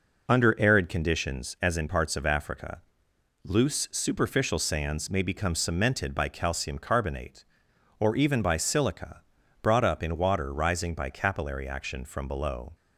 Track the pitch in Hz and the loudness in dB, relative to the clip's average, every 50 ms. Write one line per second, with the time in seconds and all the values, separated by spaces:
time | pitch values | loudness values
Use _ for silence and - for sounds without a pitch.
0 | _ _ _ _ _ - 120 127 120 113 - - 107 104 107 101 87 - - 87 | _ _ _ _ _ 2 4 6 6 6 6 6 6 6 6 6 4 2 -2 0
1 | 78 82 82 - - 71 67 65 60 - - _ - 90 85 85 78 76 90 85 | 2 2 0 0 0 -4 -6 -6 -8 -10 -6 _ -2 0 0 0 -4 0 0 0
2 | 82 - - - 71 78 73 76 - - - - - - - - _ _ _ _ | 0 0 -2 -2 0 0 0 0 -2 -6 -10 -10 -10 -12 -12 -14 _ _ _ _
3 | _ _ _ _ _ _ _ _ _ - 90 110 127 151 - - - - - - | _ _ _ _ _ _ _ _ _ 0 2 2 2 2 0 -4 -6 -4 -6 -4
4 | - - - - 135 - - 135 135 - - 80 - - - 76 73 73 76 76 | -4 -4 0 0 -2 0 0 0 0 0 -2 -2 -2 -2 -2 -2 -2 -2 -2 -4
5 | - - 95 95 92 92 95 - - 90 82 - - - 85 87 107 127 131 - | -4 -2 -2 -2 -2 -2 -4 -2 -2 -2 -2 -2 -2 -2 0 0 0 0 0 -2
6 | - 71 69 73 73 71 - - - 85 82 - - 80 69 69 - - 117 120 | -6 -6 -4 -4 -4 -4 -4 -4 -4 -2 -2 -2 -6 -6 -8 -10 -2 0 0 0
7 | 107 90 71 64 62 - _ - _ _ _ _ _ _ _ _ _ _ _ _ | 0 -2 -6 -6 -10 -14 _ -20 _ _ _ _ _ _ _ _ _ _ _ _
8 | 107 107 110 131 143 147 143 120 98 90 80 80 - - - 151 143 104 - - | 2 2 4 4 2 2 2 2 2 2 2 2 0 0 0 2 2 0 -2 -4
9 | - - - - _ _ _ _ _ _ _ _ - 110 110 123 120 95 78 - | -12 -14 -14 -20 _ _ _ _ _ _ _ _ 2 4 4 6 4 2 2 0
10 | 87 80 82 80 87 95 98 85 69 67 69 73 78 85 90 85 87 85 80 76 | -2 -4 0 0 2 2 2 2 0 -4 -2 0 0 0 0 0 -2 -4 -4 -4
11 | 69 67 - - - 98 95 - 73 71 67 67 67 65 67 67 - - - 65 | -6 -8 -4 -2 -2 -2 -2 -2 -6 -6 -6 -6 -6 -8 -8 -8 -8 -10 -10 -10
12 | 62 - - - 69 67 69 67 76 71 65 60 62 - - _ _ _ _ | -12 -8 -8 -8 -6 -6 -4 -4 -4 -4 -4 -6 -10 -14 -18 _ _ _ _